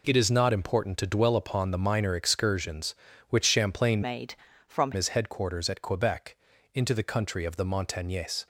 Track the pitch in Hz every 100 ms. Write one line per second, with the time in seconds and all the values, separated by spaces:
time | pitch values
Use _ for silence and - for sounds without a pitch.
0 | - 127 113 120 123 104 90 117 101 92
1 | 98 104 117 117 - 101 95 92 101 107
2 | 101 87 - - 110 95 85 80 - -
3 | - - _ 117 - 117 104 - 120 107
4 | 123 120 123 - - - _ - 135 98
5 | 87 123 107 - 92 87 85 95 - 95
6 | 110 90 - _ _ _ _ 135 127 110
7 | - 123 104 95 85 85 92 95 92 -
8 | 90 92 80 -